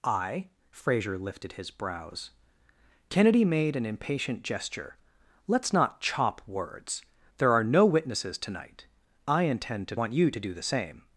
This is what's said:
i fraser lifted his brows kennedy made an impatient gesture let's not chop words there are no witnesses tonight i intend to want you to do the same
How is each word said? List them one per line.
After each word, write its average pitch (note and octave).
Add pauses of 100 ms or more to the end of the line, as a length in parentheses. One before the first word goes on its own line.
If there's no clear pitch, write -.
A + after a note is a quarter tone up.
i A2 (200)
fraser G2+
lifted F#2+
his F#2
brows F2 (760)
kennedy A3
made D#3
an A#2+
impatient A#2+
gesture - (500)
let's B3
not E3+
chop -
words - (340)
there B2+
are A#2
no C#3+
witnesses C#3+
tonight - (400)
i D#3
intend A2+
to G#2+
want A2+
you D#3+
to A2
do G2
the F2
same G2+ (120)